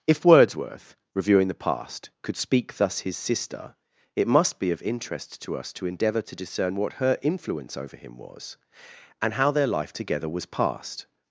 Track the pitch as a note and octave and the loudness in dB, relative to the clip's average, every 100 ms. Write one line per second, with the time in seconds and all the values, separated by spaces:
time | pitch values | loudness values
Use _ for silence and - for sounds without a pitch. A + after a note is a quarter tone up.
0 | - D#3 F3 D#3 A#2+ D#2 A#1 G1+ - _ | 2 4 8 10 8 2 -8 -12 -20 _
1 | _ F#2+ F2+ G2 F#2+ F2 - B1 A#1 - | _ -2 6 6 6 0 -2 -2 -6 -16
2 | - _ - - - B2+ A#2+ - G2 - | -18 _ -8 -6 0 0 0 0 0 0
3 | F#2 - - A#2 - - - _ _ _ | -6 -6 -4 -4 -4 -10 -12 _ _ _
4 | _ - G2+ C3+ F3 - F#2 E2+ G#2+ A#2+ | _ -2 4 4 4 -2 -2 0 -2 -6
5 | - D#2+ - - - D2 - - F2+ F2+ | -6 -8 -10 -14 -8 -8 -8 -6 -6 0
6 | A2 A2 - F2 F#2 - F#2 G2 G2+ - | 0 0 -6 -12 -8 -2 -2 -2 -4 -2
7 | C3 - D3 F3+ - D#2+ C2 - C#2 C2 | 0 0 0 -2 -4 -6 -6 -10 -10 -12
8 | C2 A#1+ G1+ G1+ - - _ - - - | -16 -14 -16 -14 -16 -18 _ -20 -20 -20
9 | - _ A2 A2 C#3 C#3+ C3+ E2+ D2+ - | -20 _ -4 2 2 2 2 0 -4 -8
10 | G2+ D2 D#2 F2 - - F#2+ A1 - - | -4 -2 -2 -6 -6 -2 -2 -4 -12 -16
11 | - _ _ | -18 _ _